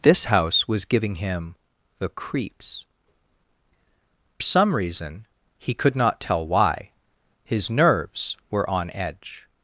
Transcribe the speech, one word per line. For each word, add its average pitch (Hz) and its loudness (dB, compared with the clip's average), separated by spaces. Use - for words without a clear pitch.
This 165 6
house 87 2
was 107 0
giving 110 -2
him 87 -6
the 95 -6
creeps. - -8
Some 190 4
reason, 87 -2
he - -6
could 131 2
not 120 0
tell 82 -2
why, 90 0
his 110 -4
nerves 120 2
were 101 -2
on 90 -4
edge. - -10